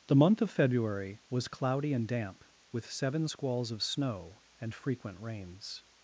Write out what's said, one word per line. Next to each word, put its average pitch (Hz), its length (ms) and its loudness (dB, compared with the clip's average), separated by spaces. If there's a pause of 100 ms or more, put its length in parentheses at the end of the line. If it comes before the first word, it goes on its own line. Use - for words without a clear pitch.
The 143 80 6
month 170 260 8
of 208 80 2
February 107 680 0 (100)
was 123 180 -2
cloudy 139 460 -2
and 117 140 0
damp, 107 360 -4 (280)
with 117 180 -6
seven 156 380 -2
squalls 123 440 -2
of 110 140 -4
snow 101 560 -4 (200)
and 113 140 -6
frequent 107 460 -6
rains. 98 640 -12 (200)